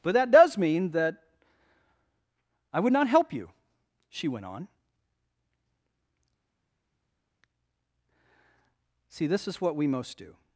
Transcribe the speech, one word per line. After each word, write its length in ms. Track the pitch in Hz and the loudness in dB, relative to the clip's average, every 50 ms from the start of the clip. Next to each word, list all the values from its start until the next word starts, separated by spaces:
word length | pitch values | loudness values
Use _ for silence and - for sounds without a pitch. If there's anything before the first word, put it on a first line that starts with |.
"But 120 | - 165 190 | -4 0 0
that 180 | 240 269 254 | 0 2 6
does 260 | 226 311 339 320 - | 8 8 8 8 4
mean 340 | 214 180 156 156 170 190 175 | -2 0 0 0 0 -2 -2
that 360 | 156 165 160 160 175 - _ _ _ _ _ _ _ _ _ _ _ _ _ _ _ _ _ _ _ _ _ _ _ _ _ _ _ _ _ _ - | -2 -2 -2 -2 -4 -8 _ _ _ _ _ _ _ _ _ _ _ _ _ _ _ _ _ _ _ _ _ _ _ _ _ _ _ _ _ _ -4
I 60 | 151 | -2
would 140 | 196 254 254 | 0 2 2
not 140 | 277 294 | 2 2
help 260 | 233 247 320 330 - - | 4 2 2 2 2 -8
you," 180 | 120 90 - - _ _ _ _ _ _ _ _ _ _ _ | -12 -12 -12 -20 _ _ _ _ _ _ _ _ _ _ _
she 180 | - - - | -14 -6 -6
went 180 | 147 127 107 98 | -6 -6 -6 -10
on. 220 | 92 92 117 185 - _ _ _ _ _ _ _ _ _ _ _ _ _ _ _ _ _ _ _ _ _ _ _ _ _ _ _ _ _ _ _ _ _ _ _ _ _ _ _ _ _ _ _ _ _ _ _ _ _ _ _ _ _ _ _ _ _ _ _ _ _ _ _ _ _ _ _ _ _ _ _ _ _ _ _ _ _ _ _ _ _ _ _ _ _ _ _ _ | -12 -12 -14 -14 -16 _ _ _ _ _ _ _ _ _ _ _ _ _ _ _ _ _ _ _ _ _ _ _ _ _ _ _ _ _ _ _ _ _ _ _ _ _ _ _ _ _ _ _ _ _ _ _ _ _ _ _ _ _ _ _ _ _ _ _ _ _ _ _ _ _ _ _ _ _ _ _ _ _ _ _ _ _ _ _ _ _ _ _ _ _ _ _ _
"See 180 | - - 165 | -8 -6 -4
this 200 | 147 185 202 - | -4 -4 -4 -6
is 140 | 196 175 - | -10 -10 -6
what 140 | 185 170 147 | -6 -6 -4
we 120 | 147 151 | -2 -2
most 300 | 143 135 127 123 - - | -2 -2 -4 -8 -12 -18
do. 200 | - 95 80 - _ _ _ _ | -20 -20 -20 -20 _ _ _ _